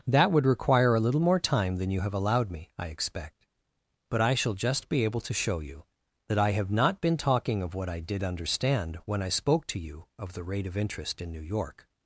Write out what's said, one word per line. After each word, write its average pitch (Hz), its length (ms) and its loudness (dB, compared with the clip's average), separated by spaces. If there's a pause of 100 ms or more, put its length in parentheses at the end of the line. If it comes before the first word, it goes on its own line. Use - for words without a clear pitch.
That 143 240 4
would 151 140 4
require 127 500 4
a 113 40 4
little 123 220 2
more 175 180 4
time 95 380 0
than 92 140 0
you 95 100 0
have 98 120 -2
allowed 104 360 0
me, 82 280 -10
I 90 100 -8
expect. - 580 -8 (640)
But 113 120 2
I 123 140 4
shall 120 180 0
just 117 360 -2
be 131 140 2
able 110 180 0
to - 120 -8
show 92 260 0
you, 76 260 -10 (420)
that 104 120 2
I 104 120 4
have 98 200 0
not 131 300 2
been 165 160 2
talking 120 440 0
of 87 140 -4
what 92 140 -4
I 85 100 -4
did 92 240 -4
understand 90 840 -2
when 104 160 -2
I 92 80 -4
spoke 151 380 0
to - 120 -6
you 78 260 -10 (120)
of 92 160 -10
the 87 100 -8
rate 95 240 -4
of 90 100 -4
interest 101 440 -4
in 85 100 -6
New 82 100 -8
York. 90 460 -6 (180)